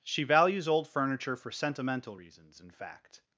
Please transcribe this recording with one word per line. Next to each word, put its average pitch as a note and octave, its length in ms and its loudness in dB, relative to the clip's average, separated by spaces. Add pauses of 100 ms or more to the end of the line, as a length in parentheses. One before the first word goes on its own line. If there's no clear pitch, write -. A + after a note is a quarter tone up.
"She - 200 -4
values E3 440 4
old D#3 200 2
furniture C3+ 480 -2
for A#2 160 -12
sentimental B2+ 640 -4
reasons, E2 460 -20
in F2+ 100 -20
fact." - 500 -18 (160)